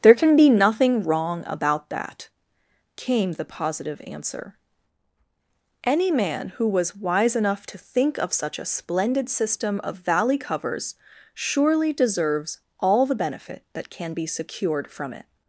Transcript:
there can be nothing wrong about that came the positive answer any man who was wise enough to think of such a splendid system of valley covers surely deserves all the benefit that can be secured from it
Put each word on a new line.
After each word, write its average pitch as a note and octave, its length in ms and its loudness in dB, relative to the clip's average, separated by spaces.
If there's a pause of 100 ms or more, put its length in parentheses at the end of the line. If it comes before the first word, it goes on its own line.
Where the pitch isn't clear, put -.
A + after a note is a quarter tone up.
there A3+ 140 12
can D#4 200 4
be D4+ 140 10
nothing A3 540 4
wrong D#3+ 420 -2
about D3+ 440 -2
that - 400 -10 (680)
came G#3 380 -2
the - 120 -6
positive D#3 600 -6
answer - 520 -12 (1300)
any F4 280 2
man F#3+ 380 -2
who A3+ 180 -4
was F#3 280 0
wise G3+ 400 0
enough G3+ 320 -2
to - 100 -16
think C#4+ 400 -2
of - 160 -4
such - 240 -6
a - 80 -10
splendid A#3+ 640 -2
system G#3 520 -4
of - 160 -8
valley G3+ 400 0
covers - 580 -6 (380)
surely D#4 600 0
deserves D#3+ 680 -2 (200)
all G#3+ 260 4
the C4 100 0
benefit - 580 -8
that - 160 -10
can E3 240 -8
be E3 120 -4
secured D#3+ 640 -6
from C3+ 240 -10
it - 120 -16 (240)